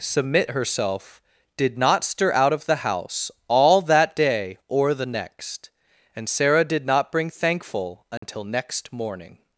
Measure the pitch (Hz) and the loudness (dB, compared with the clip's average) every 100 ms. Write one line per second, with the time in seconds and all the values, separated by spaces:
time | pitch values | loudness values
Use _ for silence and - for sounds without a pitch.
0 | - 151 135 160 - 131 120 - 101 95 | -2 -2 0 0 0 -4 -4 -2 -4 -4
1 | - - _ _ _ - 135 120 131 190 | -10 -20 _ _ _ -2 -2 2 2 2
2 | - - 190 - 139 147 - 147 117 92 | -2 -2 0 4 2 2 -2 -2 0 -4
3 | 87 - - _ - 123 143 190 160 156 | -6 -8 -8 _ 0 4 6 6 6 4
4 | 160 - 147 113 95 95 _ 135 139 135 | 4 2 2 2 -4 -10 _ 0 2 0
5 | 127 117 87 - - - - _ _ _ | -4 -6 -8 -12 -14 -14 -18 _ _ _
6 | _ - 110 - 143 156 160 156 131 135 | _ -10 -8 0 4 4 2 -2 2 0
7 | - 165 160 - 165 175 - 107 90 90 | 2 -4 -4 -2 -2 -2 -4 -6 -6 -10
8 | _ 117 - 110 101 120 - - - 120 | _ -12 -10 -10 -4 -6 -4 -10 -10 -8
9 | 110 92 85 - _ | -8 -8 -14 -20 _